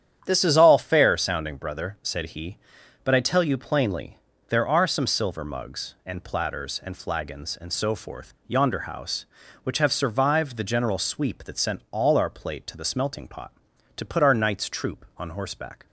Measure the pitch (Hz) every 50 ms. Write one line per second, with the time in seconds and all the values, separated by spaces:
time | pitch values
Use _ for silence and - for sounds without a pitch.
0 | _ _ _ _ _ - 185 - - 175 143 156 165 165 147 127 - - 165 156
1 | 135 107 90 - - - 90 82 78 78 71 69 - 78 76 73 82 95 104 _
2 | _ - - 87 78 78 - 78 80 87 107 _ _ _ - - - - _ _
3 | _ 135 131 131 127 - 175 185 175 151 139 131 - - 147 147 135 104 92 73
4 | 53 - - _ _ _ _ _ _ _ 117 117 113 104 147 170 185 165 - -
5 | 135 - - - 113 95 80 80 73 73 69 64 55 62 67 - - - - _
6 | _ 92 92 90 - - - 85 85 76 73 71 71 69 - - - 95 92 -
7 | - - 85 80 78 73 69 71 73 - - - 85 87 - - 107 107 110 -
8 | - - - 64 - - - _ _ - 117 127 139 131 101 85 - - 73 67
9 | 64 - - - - _ _ - - - - - _ 131 127 - 156 139 - -
10 | 143 120 104 131 135 143 151 160 160 139 123 113 104 98 117 120 123 113 98 92
11 | - - - - 147 120 - _ - - - - - 110 98 - _ _ - 107
12 | 120 143 156 123 92 85 - - - 82 76 - - - - 82 80 - - 127
13 | 135 143 - - 65 - - - 62 - _ _ _ _ _ _ _ _ _ -
14 | 107 - - 165 147 139 131 113 107 107 104 - - - - - - 107 - -
15 | - - _ - 90 85 80 98 98 90 - - 65 - - _ - _